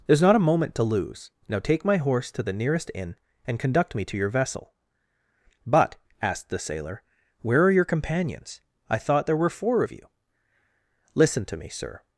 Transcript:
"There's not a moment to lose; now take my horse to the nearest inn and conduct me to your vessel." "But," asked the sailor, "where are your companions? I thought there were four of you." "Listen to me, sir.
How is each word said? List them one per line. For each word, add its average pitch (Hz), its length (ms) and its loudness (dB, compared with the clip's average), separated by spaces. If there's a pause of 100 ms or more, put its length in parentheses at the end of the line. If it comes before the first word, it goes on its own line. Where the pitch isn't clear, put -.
"There's 147 140 6
not 190 140 8
a 180 140 4
moment 165 260 0
to 117 80 2
lose; 104 460 -2 (180)
now 101 120 -2
take 156 260 0
my 202 120 4
horse 135 340 0
to - 100 -6
the 98 120 -4
nearest 127 420 -2
inn 92 220 -8 (280)
and 120 140 -4
conduct 139 340 0
me 104 120 -2
to - 120 -8
your 98 120 0
vessel." - 440 -4 (880)
"But," 131 340 2 (260)
asked 95 260 -4
the 95 80 -4
sailor, 78 460 -8 (380)
"where 127 220 2
are 190 80 4
your 185 140 4
companions? - 760 -4 (280)
I 113 80 0
thought 143 300 0
there 156 100 2
were 165 120 2
four 214 340 0
of 127 100 0
you." - 180 -18 (1040)
"Listen 139 320 2
to - 100 -8
me, 85 100 -14
sir. - 360 -12 (160)